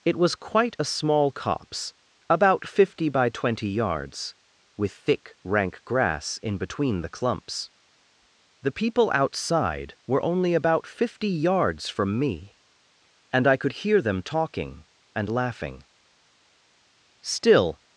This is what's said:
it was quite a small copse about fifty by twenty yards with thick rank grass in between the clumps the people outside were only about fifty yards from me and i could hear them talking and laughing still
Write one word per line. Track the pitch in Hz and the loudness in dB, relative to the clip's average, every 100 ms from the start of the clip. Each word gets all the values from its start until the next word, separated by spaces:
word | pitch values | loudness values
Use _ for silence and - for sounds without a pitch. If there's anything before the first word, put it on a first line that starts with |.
it | 165 | 0
was | 139 170 | 2 2
quite | - - 214 240 - | 0 -2 0 0 -4
a | |
small | 147 - 151 151 143 | -6 -2 0 2 2
copse | - - - - - - _ _ _ _ | 0 -4 -4 -6 -12 -12 _ _ _ _
about | 165 196 185 | 4 4 2
fifty | - - 190 - 156 | 0 4 4 4 -2
by | 135 120 | 2 0
twenty | - 127 113 107 | 0 -2 0 -2
yards | 101 107 78 69 - - - _ _ _ | 0 0 -2 -6 -12 -14 -16 _ _ _
with | - 101 | -4 -4
thick | - - 139 - _ | -2 0 0 -2 _
rank | 90 104 92 - | -2 0 0 -6
grass | - 123 107 76 - - | -4 0 0 0 -6 -8
in | 110 98 | -6 -6
between | 92 - 139 95 | -6 -4 -2 -2
the | 78 | -4
clumps | - 123 101 - - - _ _ _ _ _ _ _ _ _ | -4 -4 -4 -8 -14 -14 _ _ _ _ _ _ _ _ _
the | 139 | -8
people | - 226 240 214 | -4 -2 2 2
outside | 139 139 - - 165 98 73 71 - - | 2 0 -2 -2 0 0 -4 -10 -14 -2
were | 131 | 0
only | - 180 180 | 0 0 2
about | 170 165 165 - | 2 2 0 -2
fifty | - 233 - 214 | -4 -4 -2 -4
yards | 170 165 185 117 80 - | 0 0 2 0 -2 -8
from | - 98 110 | -2 -2 0
me | 143 82 98 _ _ _ _ _ _ _ _ | -2 -4 -12 _ _ _ _ _ _ _ _
and | 131 131 | 2 4
i | 135 | 2
could | 139 - | 0 -4
hear | 208 208 | 2 2
them | 113 95 | 2 -2
talking | - 156 156 - 69 71 - _ _ | -2 -4 -2 -4 -8 -12 -20 _ _
and | - 104 | -6 -2
laughing | 120 123 110 73 65 - _ _ _ _ _ _ _ _ _ _ _ _ _ | -2 -4 -6 -10 -12 -20 _ _ _ _ _ _ _ _ _ _ _ _ _
still | - - 233 180 87 76 _ | -10 0 6 6 4 -4 _